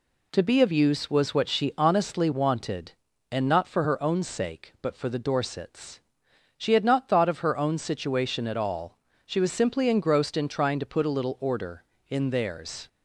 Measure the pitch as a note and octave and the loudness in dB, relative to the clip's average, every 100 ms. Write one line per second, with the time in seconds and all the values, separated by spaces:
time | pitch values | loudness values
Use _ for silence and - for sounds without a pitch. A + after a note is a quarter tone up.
0 | _ _ _ - F#3 B3+ A#3+ D#3 D3 C#3+ | _ _ _ 0 2 4 4 6 4 2
1 | - C#3+ C#3+ D3 B2 - C#3+ - D#3 G3 | 0 0 2 0 0 -2 -4 2 4 4
2 | F#3+ - E3 C3+ C#3 A#2+ - F2+ D#2+ _ | 0 -2 -2 0 0 0 -4 -8 -8 _
3 | _ _ _ C3 C3 E3+ - F#3 D3+ C#3 | _ _ _ -2 2 2 2 -2 0 0
4 | D3 F3 F3 - F2+ D#2+ - _ B2 - | 0 -2 -4 -6 -6 -6 -20 _ -8 -6
5 | B2+ A#2+ C#3 C3 A#2 - E2 - - - | -4 -2 0 -2 -2 -10 -14 -18 -20 -20
6 | _ _ _ _ _ _ - A3 G#3+ C4 | _ _ _ _ _ _ 2 2 4 2
7 | - F3 E3+ D#3+ D#3+ C3+ D3 D#3+ - D#3 | 4 4 4 2 -2 0 0 -2 -4 -4
8 | C#3+ C3 B2+ - A#2 A2+ G#2 E2+ E2+ _ | -2 -2 -2 -4 -4 -2 -2 -4 -8 _
9 | _ _ _ G3 F#3 - A#3+ C4+ B3+ A3+ | _ _ _ 0 0 2 0 2 2 2
10 | D#3+ D3 D3 D#3+ D3 - C#3+ C#3+ C3+ D#3 | 2 2 2 -4 -4 0 0 0 -2 -2
11 | D3+ C#3 B2+ - C3+ A#2+ F2+ F2 _ _ | 0 0 -2 -4 -4 -2 -6 -12 _ _
12 | _ C#3 C#3 B2 G#2+ E2 E2 - - _ | _ -4 -2 -2 -4 -6 -12 -16 -16 _